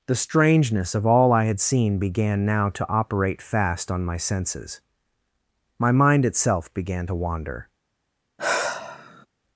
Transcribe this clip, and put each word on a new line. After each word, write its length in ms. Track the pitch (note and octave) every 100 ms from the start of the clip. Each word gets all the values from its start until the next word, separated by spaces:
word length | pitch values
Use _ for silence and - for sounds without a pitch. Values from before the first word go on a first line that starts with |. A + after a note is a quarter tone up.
| -
The 80 |
strangeness 800 | B2+ - D#3+ D#3 D#3+ C3+ G#2+ F2+
of 100 | A2
all 260 | A2 A#2+ B2+
I 140 | A#2
had 140 | A2 G2+
seen 400 | - C3 A2 G2
began 460 | G2 F2+ G#2+ G2+
now 240 | G2+ G#2+ G2+
to 180 | - -
operate 520 | A2 A2 G2+ F#2+ F2+
fast 500 | - A2+ F#2 E2+ -
on 120 | F2+
my 140 | F2+ E2+
senses; 640 | - F#2+ F2+ C2 G#1+ - _ _ _ _ _ _ _ _ _ _
my 140 | A#2+
mind 340 | B2+ C#3+ C#3+
itself 480 | B2 - - F#2 -
began 320 | - F2+ F2+
to 140 | F2 F2
wander. 520 | F2 E2 D2 A#1+ - _ _ _ _ _ _ _ - - - - - - - - _ _ _